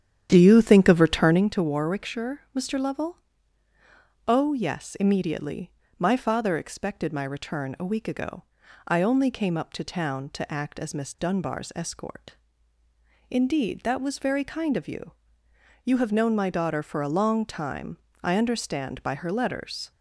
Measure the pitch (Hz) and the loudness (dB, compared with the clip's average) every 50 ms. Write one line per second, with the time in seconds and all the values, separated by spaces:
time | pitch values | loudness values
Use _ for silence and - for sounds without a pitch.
0 | _ _ _ _ _ - 190 180 180 190 220 233 226 - 214 196 185 - 175 165 | _ _ _ _ _ 6 8 10 10 12 10 10 10 10 8 10 10 8 8 8
1 | 165 156 - - - 160 165 180 196 214 - 208 170 151 143 147 151 160 185 208 | 6 4 4 2 4 4 4 4 2 0 0 -2 -2 -2 -2 -2 -2 -4 -4 -6
2 | - - - 233 226 247 285 285 _ _ _ 262 254 - - 269 262 269 269 - | -8 -10 -8 -8 -8 -8 -8 -12 _ _ _ -8 -6 -6 -6 -4 -4 -4 -4 -4
3 | 302 339 349 _ _ _ _ _ _ _ _ _ _ _ _ _ _ _ - - | -6 -8 -8 _ _ _ _ _ _ _ _ _ _ _ _ _ _ _ -20 -20
4 | _ _ _ _ _ - 226 262 285 302 294 254 202 147 127 - - - - - | _ _ _ _ _ 2 2 2 2 2 0 -2 -2 -4 -4 -6 -10 -16 -4 2
5 | 196 196 202 190 175 170 151 - 147 147 - - 180 - _ _ _ _ _ _ | 4 4 4 4 0 -2 -4 -4 -6 -8 -8 -8 -10 -14 _ _ _ _ _ _
6 | 170 185 247 254 - 226 220 233 226 202 170 147 - - - - - 196 208 _ | 0 2 2 2 0 -2 -2 0 0 0 -2 -2 -4 -8 -12 -8 -8 -8 -6 _
7 | - 151 156 143 139 135 139 143 - - 175 151 139 135 131 - 180 180 220 220 | -6 -6 -4 -6 -6 -6 -8 -10 -10 -8 -6 -6 -6 -6 -8 -8 -6 -4 -4 -4
8 | _ - 156 - - - - 185 _ _ _ _ _ - - - _ - 170 170 | _ -6 -8 -6 -8 -10 -10 -14 _ _ _ _ _ -20 -20 -20 _ -2 0 2
9 | 180 220 262 269 277 262 254 - 214 185 170 160 - _ - - 156 - - 180 | 2 2 2 2 2 0 -2 -2 -2 -2 -2 -2 -6 _ -10 -10 -10 -8 -6 -4
10 | 165 147 135 135 135 147 - - - - 160 147 147 - - - - 156 - 151 | -4 -4 -4 -6 -10 -12 -10 -10 -8 -8 -6 -8 -8 -8 -10 -10 -10 -8 -8 -8
11 | 139 - - _ - 170 196 190 - 135 127 - 139 - - - 165 - - - | -8 -10 -8 _ -4 -2 -2 -2 -2 -4 -6 -8 -10 -10 -10 -10 -10 -10 -10 -12
12 | - - - - _ - - _ _ _ _ _ _ _ _ _ _ _ _ _ | -14 -14 -14 -16 _ -20 -20 _ _ _ _ _ _ _ _ _ _ _ _ _
13 | _ _ _ _ _ _ - 254 254 262 311 311 240 180 - - - 226 254 269 | _ _ _ _ _ _ -2 0 0 2 0 0 0 -2 -4 -6 -4 -4 -4 -2
14 | 262 277 269 - - 269 277 285 277 - - 311 330 311 254 185 147 - - - | -4 -6 -6 -4 -4 -2 -2 -2 -4 -6 -6 -4 -2 -2 -2 -2 -4 -6 -10 -10
15 | - - _ _ _ _ _ _ _ _ _ _ _ _ _ _ _ 240 262 240 | -12 -14 _ _ _ _ _ _ _ _ _ _ _ _ _ _ _ 0 0 0
16 | 254 208 208 214 226 233 220 214 196 185 175 175 165 165 156 151 151 - - 156 | 2 0 2 0 2 2 0 0 -2 -2 -2 -2 -2 -2 -2 -4 -6 -6 -6 -4
17 | 143 143 151 185 214 220 220 226 214 - - - 156 135 - 73 65 - 165 _ | -4 -2 -2 0 0 0 0 -2 -4 -6 -8 -8 -8 -8 -8 -8 -10 -12 -14 _
18 | _ _ _ _ - 180 175 208 233 233 233 220 - - - 139 135 - - - | _ _ _ _ -4 -2 0 0 0 0 -2 -6 -6 -6 -6 -6 -6 -8 -10 -8
19 | _ 131 135 147 - 165 185 240 254 - - - - - - - - - _ _ | _ -8 -8 -6 -6 -6 -4 -4 -4 -4 -6 -8 -12 -12 -12 -12 -12 -14 _ _